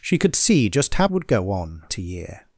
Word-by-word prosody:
She 180 - 0
could 195 -2 +1
see 155 - +4
just 140 +2 0
how 195 +2 +2
would 185 -3 -4
go 100 -7 0
on 80 -4 -8
to - - -6
year. 90 -1 -13
125 Hz, 235 wpm, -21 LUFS, -, -, see